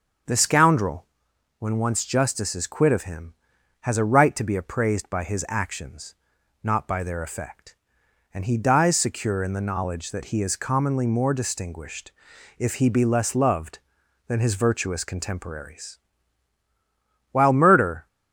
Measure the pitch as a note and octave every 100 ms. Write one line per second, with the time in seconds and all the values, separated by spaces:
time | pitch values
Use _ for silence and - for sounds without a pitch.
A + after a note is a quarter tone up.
0 | _ _ - B2 - D3 E3 D3 F#2+ D#2
1 | _ _ _ _ _ _ A2 A2 A#2 A2+
2 | - B2+ C3+ - G#2 F2+ - - D3+ A2
3 | F#2+ D#2+ E2 _ _ _ _ _ - A2
4 | A2 C3+ D3+ - G#2+ G2 - - A2+ G#2
5 | - F#2 F2 G2+ - G#2+ F2+ - C#2 D#2+
6 | - _ _ _ _ _ A2 G#2+ - F#2
7 | F2+ E2+ D#2+ - D2+ - - _ _ _
8 | _ _ _ G2+ G2 A#2 B2+ C3+ E3+ E3
9 | A#2 - A2 F#2+ F#2 G2 G2+ F#2 F#2 F2
10 | - G2 - A2 G2 - - C3 C#3 C3+
11 | A#2+ A#2 C3 C3 A2+ - F2+ D#2+ D2 -
12 | - _ - - - _ B2 - C3 A#2+
13 | A#2+ A#2 A2+ B2+ C3+ E2+ D#2+ - _ _
14 | _ _ - A#2 A#2+ G2 A#2 A2+ F#2+ F2
15 | - F#2 - F2+ F2 D#2 C#2+ D2 - -
16 | _ _ _ _ _ _ _ _ _ _
17 | _ _ _ C3 C#3 C3+ E3+ F3+ F#2 E2
18 | _ _ _